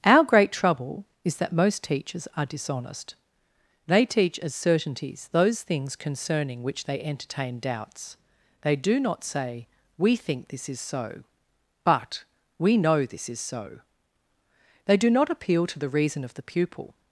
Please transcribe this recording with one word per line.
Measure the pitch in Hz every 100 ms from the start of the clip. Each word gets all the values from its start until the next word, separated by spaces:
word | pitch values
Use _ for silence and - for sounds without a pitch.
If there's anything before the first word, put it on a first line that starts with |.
Our | 196 277
great | 302 220 196
trouble | - 185 151 131 202 - _
is | 175 -
that | -
most | 165 196 -
teachers | - 139 - - -
are | -
dishonest. | 143 147 - 131 117 - - - _ _ _ _ _ _ -
They | 190
teach | 247 226 180 -
as | 160
certainties | - 175 160 156 123 139 - -
those | 165 190 226
things | - 151 135 -
concerning | 151 139 - 156 139 120
which | 123 - -
they | 139
entertain | 151 139 - - 131 120
doubts. | 131 117 104 - - - _ _ _ _
They | 151 147
do | 156 254
not | 247 -
say, | - 143 127 120 117 _ _ -
"We | 196 240
think | - 131 -
this | 135 -
is | 131
so." | - 139 110 - - _ _ _ _ _ 175
but | 135 - - _ _ _ _
"We | 175 233
know | 160 156 131
this | - -
is | 117
so." | - 123 101 123 _ _ _ _ _ _ _ _ _ _ -
They | 202
do | 233
not | 247 302
appeal | 339 - 170 170
to | 147
the | 139
reason | 147 151 147
of | 127
the | -
pupil | - 175 175 - - _ _